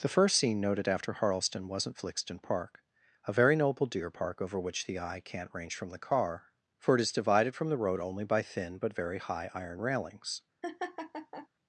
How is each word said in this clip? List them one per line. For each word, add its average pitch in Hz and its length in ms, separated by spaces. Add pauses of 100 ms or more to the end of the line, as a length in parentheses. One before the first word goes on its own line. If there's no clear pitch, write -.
The 139 80
first 190 280
scene 110 220
noted 101 280
after 95 260
Harleston 95 540
wasn't 98 280
Flixton - 460
Park, - 420 (440)
a - 40
very 123 240
noble 143 300
deer 92 240
park 90 320
over 95 180
which 90 260
the 95 120
eye 87 260
can't 90 300
range 85 220
from 101 160
the 92 80
car, 101 480 (320)
for - 160
it 120 60
is 110 100
divided 110 420
from 160 160
the 151 80
road 95 220
only 92 240
by 107 180
thin 92 380
but 107 160
very 90 240
high 87 340
iron 90 260
railings. 113 640 (1300)